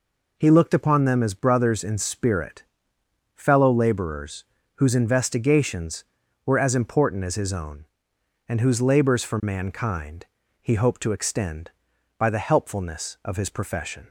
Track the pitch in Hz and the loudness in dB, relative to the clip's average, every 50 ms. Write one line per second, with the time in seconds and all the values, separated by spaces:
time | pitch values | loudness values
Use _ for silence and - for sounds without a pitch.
0 | _ _ _ _ _ _ _ _ - 156 156 165 160 - - 160 - 151 151 143 | _ _ _ _ _ _ _ _ 4 6 6 6 6 4 0 0 2 2 2 2
1 | 139 131 127 123 117 110 95 _ - 131 123 123 120 117 113 98 - 101 107 98 | 2 2 2 2 0 -2 -2 _ 2 2 4 4 4 2 0 0 -4 -4 -4 -4
2 | - - - _ - 120 104 87 73 - - - _ _ _ _ _ _ _ _ | -4 -6 -6 _ 0 0 0 0 -2 -6 -14 -20 _ _ _ _ _ _ _ _
3 | _ _ _ _ _ _ _ - - - 143 139 135 131 123 117 117 117 110 92 | _ _ _ _ _ _ _ -4 2 4 6 6 6 4 4 4 2 2 2 0
4 | 92 80 76 73 71 71 - - _ _ _ _ _ _ _ - 139 131 117 127 | -4 -6 -6 -8 -10 -12 -16 -18 _ _ _ _ _ _ _ 0 0 2 2 2
5 | 120 107 127 127 123 - - 123 113 139 151 151 135 - - 90 82 80 - - | 2 2 2 0 0 -2 -4 -2 2 4 4 4 2 0 -6 -8 -8 -8 -10 -14
6 | - _ _ _ _ _ _ _ _ 135 135 113 135 135 120 131 113 - - 151 | -16 _ _ _ _ _ _ _ _ -2 0 0 0 0 0 0 -2 0 0 0
7 | 143 117 82 98 95 90 90 107 101 95 98 90 78 73 73 73 76 _ _ _ | 0 0 -2 -4 -6 -6 -4 -4 -4 -4 -6 -6 -8 -10 -12 -16 -20 _ _ _
8 | _ _ _ _ _ _ _ _ _ - 120 110 120 131 123 110 127 131 135 147 | _ _ _ _ _ _ _ _ _ -6 -2 0 2 0 2 2 2 2 4 4
9 | 143 131 123 117 - - 113 107 104 104 98 95 92 98 - - 123 113 92 82 | 4 4 2 0 -2 -4 -4 -4 -2 -4 -4 -4 -6 -6 -6 -6 -4 -4 -4 -4
10 | 73 73 78 87 - _ _ _ _ _ _ _ _ - 117 101 120 123 117 - | -8 -10 -16 -18 -20 _ _ _ _ _ _ _ _ -2 0 2 2 0 0 0
11 | - 117 101 - - - - 127 104 85 78 78 82 - _ _ _ _ _ _ | -4 -4 -4 -4 -6 -6 -4 -4 -4 -4 -6 -10 -14 -16 _ _ _ _ _ _
12 | _ _ _ _ 110 113 104 104 - - 156 147 - - - 101 92 85 78 76 | _ _ _ _ -2 0 0 -4 -2 0 0 0 0 -2 -8 -8 -6 -6 -8 -10
13 | - - - _ _ 113 98 107 98 - _ - 101 - - 85 71 - - - | -12 -12 -14 _ _ -8 -4 -4 -6 -6 _ -8 -8 -6 -6 -8 -8 -8 -14 -16
14 | - - | -18 -20